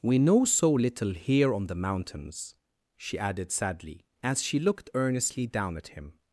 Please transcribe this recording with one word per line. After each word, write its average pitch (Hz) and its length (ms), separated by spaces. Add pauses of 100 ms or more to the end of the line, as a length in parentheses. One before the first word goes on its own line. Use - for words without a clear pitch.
We 123 160
know 185 280
so - 260
little 120 420
here 135 400
on 101 140
the 87 80
mountains," 90 800 (420)
she - 220
added 95 320
sadly, 85 540 (180)
as 131 200
she - 160
looked 196 360
earnestly 127 520
down 98 300
at - 120
him. 76 300 (140)